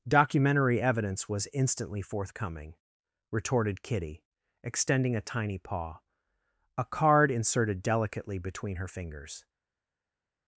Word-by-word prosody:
"'Documentary 140 -3 +5
evidence 110 -6 0
was 100 -1 -2
instantly 120 -6 -1
forthcoming,'" 95 -6 -8 0.6
retorted 110 -3 -1
Kitty, 80 -9 -6 0.4
extending 130 +1 +1
a 110 - -2
tiny 105 -4 -4
paw 85 -3 -8 0.8
a - - -1
card 150 -1 +6
inserted 115 -5 +1
delicately 110 -3 -2
between 95 +1 -7
her 95 +1 -6
fingers. 80 -6 -11
105 Hz, 100 wpm, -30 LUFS, 95-125 Hz, 0.8 s, card